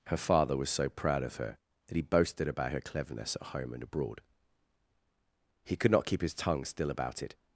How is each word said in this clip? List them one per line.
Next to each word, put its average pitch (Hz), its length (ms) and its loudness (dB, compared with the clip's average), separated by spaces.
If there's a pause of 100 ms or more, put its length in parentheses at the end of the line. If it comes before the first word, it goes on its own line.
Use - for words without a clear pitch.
Her 82 100 2
father 78 400 4
was 69 120 -2
so 69 200 0
proud 71 340 0
of 64 140 -8
her 57 200 -6 (300)
that - 80 -12
he 82 60 2
boasted 82 460 4
about 69 240 -2
her 69 100 -2
cleverness 67 540 -6
at - 140 -8
home 64 240 -6
and 60 100 -8
abroad. 60 380 -4 (1400)
He - 120 -2
could 107 160 4
not - 140 6
keep - 160 0
his 82 120 0
tongue 73 320 0
still 76 240 -4
about 64 320 -4
it. 50 140 -10 (200)